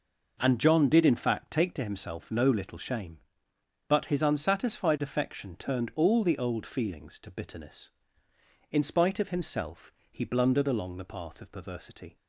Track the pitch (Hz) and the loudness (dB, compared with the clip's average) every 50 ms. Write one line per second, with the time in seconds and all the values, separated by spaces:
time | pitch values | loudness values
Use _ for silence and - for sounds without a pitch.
0 | _ _ _ _ _ _ _ _ 123 131 127 113 - 156 160 165 151 127 147 165 | _ _ _ _ _ _ _ _ 2 2 4 6 4 4 6 6 6 6 6 6
1 | 160 151 120 - - 127 107 - - _ - 151 180 185 - - 120 104 101 92 | 6 6 4 4 2 0 0 0 -4 _ 0 0 0 0 -2 -6 -4 -4 -6 -6
2 | - - 82 82 - - 113 113 127 139 120 101 95 - - 85 - - 131 113 | -6 -8 -8 -8 -6 -4 0 2 4 4 4 2 -2 -6 -10 -12 -6 -6 -6 -6
3 | 98 85 82 - _ _ _ _ _ _ _ _ _ _ _ _ _ _ 147 147 | -6 -10 -14 -18 _ _ _ _ _ _ _ _ _ _ _ _ _ _ 0 0
4 | - - 147 131 151 147 151 143 - 196 196 190 - 233 - - - 170 151 147 | 2 -2 0 2 2 2 0 0 0 -2 0 0 -2 -4 -4 -2 0 0 0 0
5 | 143 135 - 151 139 - - - - 95 85 - - - 131 123 120 113 - 160 | -2 -4 -2 -4 -4 -4 -8 -14 -12 -12 -12 -8 -4 -4 -2 -2 -2 -4 0 2
6 | 160 190 226 240 208 180 151 123 127 123 117 110 - - - 135 117 101 85 76 | 4 4 4 4 2 2 0 0 0 -2 -2 -4 -6 -4 -4 -2 -2 -2 -4 -8
7 | 80 - - - - 95 90 - - - - 85 76 73 - - - - _ _ | -12 -16 -18 -16 -18 -10 -10 -10 -10 -8 -10 -12 -12 -12 -16 -18 -18 -20 _ _
8 | _ _ _ _ _ _ _ _ _ _ _ _ _ _ - 147 147 - - 170 | _ _ _ _ _ _ _ _ _ _ _ _ _ _ 0 0 0 2 2 2
9 | 170 190 190 - 202 - 180 180 170 - - - 85 78 82 - - - _ _ | 2 2 2 -2 -4 -2 -2 -4 -4 -4 -4 -4 -4 -4 -8 -14 -20 -20 _ _
10 | _ _ _ - 127 - 123 123 123 131 127 139 139 139 127 107 90 90 90 92 | _ _ _ -6 -4 -2 2 2 4 4 4 2 2 2 0 -2 -2 -4 -8 -10
11 | 90 - - 95 85 80 - - - - - 98 85 95 90 87 - - - - | -10 -10 -8 -8 -8 -10 -10 -14 -18 -14 -12 -12 -10 -8 -10 -10 -10 -14 -16 -16
12 | 90 85 - _ _ | -16 -16 -18 _ _